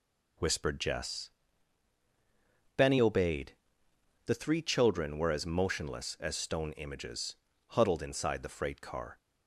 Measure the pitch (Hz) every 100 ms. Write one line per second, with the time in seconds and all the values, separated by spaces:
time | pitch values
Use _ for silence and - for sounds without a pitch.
0 | _ _ _ _ 82 - 80 71 - 64
1 | - - - _ _ _ _ _ _ _
2 | _ _ _ _ _ _ _ - 135 135
3 | 113 98 87 73 67 _ _ _ _ _
4 | _ _ - 117 - 165 - - 120 87
5 | 73 76 82 76 80 85 95 - 73 62
6 | - - 80 - - 82 78 - 73 67
7 | 62 - - - _ _ _ - 104 82
8 | 71 - 76 71 76 - 73 71 - 64
9 | 58 - _ _